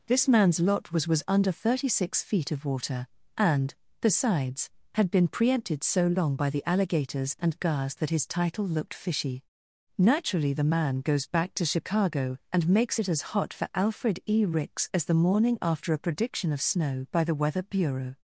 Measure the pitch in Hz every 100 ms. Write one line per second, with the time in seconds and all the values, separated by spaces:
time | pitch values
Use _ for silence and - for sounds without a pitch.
0 | - 262 - 233 190 170 180 202 - 165
1 | 165 160 - 196 196 175 220 254 269 -
2 | 175 - - 196 147 143 147 131 - 127
3 | 127 - - - 196 143 135 - _ _
4 | 226 - 247 165 131 135 - - - -
5 | 190 185 175 - 233 254 - 147 - 185
6 | 175 175 156 135 143 143 - 185 185 160
7 | 135 139 135 - 170 - 170 147 135 -
8 | 151 160 - 180 175 - 196 156 - -
9 | - - 139 127 _ _ _ _ _ -
10 | 190 311 - 175 147 139 147 165 151 131
11 | 131 143 - 165 180 - 170 165 - 214
12 | 190 143 131 131 _ 180 160 202 240 -
13 | 190 156 - 208 - - - - 208 -
14 | 240 185 - 220 196 160 147 - - 180
15 | - 165 175 208 233 240 175 160 - 156
16 | 175 156 240 - 160 143 - 180 151 131
17 | 131 175 160 147 147 180 185 190 160 131
18 | 131 131 _